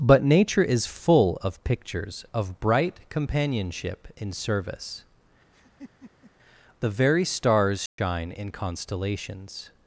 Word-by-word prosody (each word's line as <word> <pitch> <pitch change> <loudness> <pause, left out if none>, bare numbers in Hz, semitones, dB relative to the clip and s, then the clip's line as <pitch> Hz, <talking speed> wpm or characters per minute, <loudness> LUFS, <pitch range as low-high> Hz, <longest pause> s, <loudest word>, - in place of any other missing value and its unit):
But 135 +2 +8
Nature 185 +7 +5
is 120 - +1
full 150 - +4
of 90 -5 -6
pictures - - -5
of 95 -5 -4
bright 115 +12 +1
companionship 140 - -3
in 100 -2 -8
service; 100 +1 -5 1.8
the 120 - -1
very 140 - +3
stars 105 - +2
shine 85 -1 -4
in 100 +1 -10
constellations. 95 +1 -7
105 Hz, 105 wpm, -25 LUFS, 95-140 Hz, 1.8 s, But